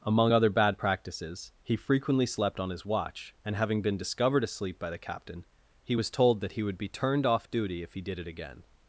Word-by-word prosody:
Among 115 +2 +5
other 115 -1 +7
bad 105 -1 +4
practices, 95 -3 -4
he 115 - 0
frequently 135 +1 +2
slept 105 -4 -1
on 95 0 -3
his 90 - -8
watch, - - -4
and 105 -1 -4
having 110 -1 +1
been 100 -2 0
discovered 125 +9 +2
asleep 95 -4 -5
by - - -6
the - - -8
captain, 85 0 -10 0.4
he 120 - -1
was 115 -2 +1
told 120 -5 +5
that 100 - -5
he 110 - -3
would 100 -3 -4
be 100 - -5
turned 135 +5 0
off 115 -2 +2
duty 100 -7 -3
if 85 - -12
he 95 - -7
did 95 0 -7
it 90 - -9
again. 85 -1 -12
105 Hz, 225 wpm, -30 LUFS, 95-115 Hz, 0.4 s, other